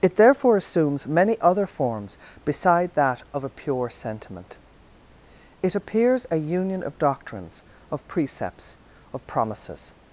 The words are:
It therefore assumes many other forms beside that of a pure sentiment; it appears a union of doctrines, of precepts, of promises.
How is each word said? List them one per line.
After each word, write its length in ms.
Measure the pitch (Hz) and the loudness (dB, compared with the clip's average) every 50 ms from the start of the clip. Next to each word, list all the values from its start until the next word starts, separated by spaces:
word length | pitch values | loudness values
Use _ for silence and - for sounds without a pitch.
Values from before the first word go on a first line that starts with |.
It 140 | - 180 - | 2 2 6
therefore 420 | - 214 247 277 - - 247 220 | 6 6 6 6 6 4 4 4
assumes 500 | 196 - - - 175 156 147 143 139 - | 4 2 2 2 2 2 2 0 -4 -4
many 320 | 123 151 165 190 214 226 - | 0 2 2 2 2 2 4
other 240 | - 175 180 202 196 | 4 4 4 4 -2
forms 520 | - - - 139 120 113 107 101 98 - - - - - - - | -4 -2 -4 -2 -2 -2 -4 -8 -10 -12 -16 -16 -20 -20 -6 -4
beside 520 | 151 143 - - 185 170 170 180 175 - | -4 -4 2 2 4 4 4 2 0 0
that 280 | 151 143 131 123 - - - - | 2 2 2 0 -4 -10 -8 -8
of 100 | 143 131 | -6 -6
a 60 | 131 | -6
pure 400 | - - - 151 135 127 123 117 | -10 -8 -4 -4 -2 -2 -2 -4
sentiment; 680 | - - - 117 110 107 - - 95 90 92 - - - - - - - - - - - - - - - - - - - - - - - | -6 -6 -6 -6 -8 -8 -12 -14 -14 -14 -14 -16 -20 -20 -20 -20 -20 -20 -20 -20 -20 -20 -20 -20 -20 -20 -20 -20 -20 -20 -20 -20 -10 -4
it 140 | - 185 - | -4 -2 -2
appears 500 | 202 - - - 220 233 247 254 254 - - | -2 -6 -2 0 2 4 4 4 2 0 -2
a 60 | 165 | -2
union 460 | 160 151 151 170 180 185 190 190 185 - | -2 -2 -2 -2 -2 -2 -2 -4 -4 -6
of 160 | - - - | -8 -4 0
doctrines, 640 | 156 143 135 - - - - 101 87 82 - - _ - - - - - | 0 0 0 0 -8 -12 -12 -12 -12 -12 -14 -16 _ -16 -20 -20 -10 -10
of 160 | - 143 - | -10 -10 -8
precepts, 680 | - - 180 147 131 - - 113 90 - - - - - _ - - - - - - - | -4 -2 -2 -2 -2 -4 -6 -6 -8 -8 -10 -12 -12 -12 _ -20 -20 -20 -20 -18 -12 -12
of 140 | 131 - | -12 -12
promises. 680 | - - 139 113 110 104 - - - 82 - - - - _ _ _ | -4 -2 -2 -2 -2 -4 -8 -10 -12 -12 -12 -12 -14 -16 _ _ _